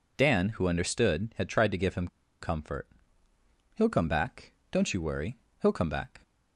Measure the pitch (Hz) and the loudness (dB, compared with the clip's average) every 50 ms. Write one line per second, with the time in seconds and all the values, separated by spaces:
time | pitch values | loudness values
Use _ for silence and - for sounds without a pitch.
0 | _ _ _ - 131 151 127 90 90 110 113 - 92 90 87 85 85 - - - | _ _ _ 2 4 4 6 4 2 0 0 0 0 2 2 0 0 -2 0 2
1 | 120 101 80 78 104 113 - - 95 - - - 110 104 95 85 95 90 - 92 | 2 2 2 0 -2 -6 -4 -6 -6 -2 2 2 2 2 2 0 -2 -2 0 -2
2 | 90 85 _ _ _ _ _ _ - - 85 78 76 - 76 67 - _ _ _ | -6 -6 _ _ _ _ _ _ -6 -4 -4 -4 -4 -6 -8 -8 -8 _ _ _
3 | _ _ _ _ _ _ _ _ _ _ _ _ _ _ _ - 220 233 226 - | _ _ _ _ _ _ _ _ _ _ _ _ _ _ _ 0 0 2 2 0
4 | 85 78 82 78 82 123 _ - - - _ _ _ _ - 92 98 - - 92 | 0 2 0 0 0 -2 _ -16 -20 -20 _ _ _ _ -2 -2 -2 0 -2 -4
5 | 80 78 69 69 78 104 127 _ _ _ _ _ - - - - 87 78 73 69 | -4 -4 -4 -4 -4 -6 -8 _ _ _ _ _ -2 0 0 0 -2 -2 -2 -6
6 | - - _ - _ _ _ _ _ _ _ | -8 -10 _ -20 _ _ _ _ _ _ _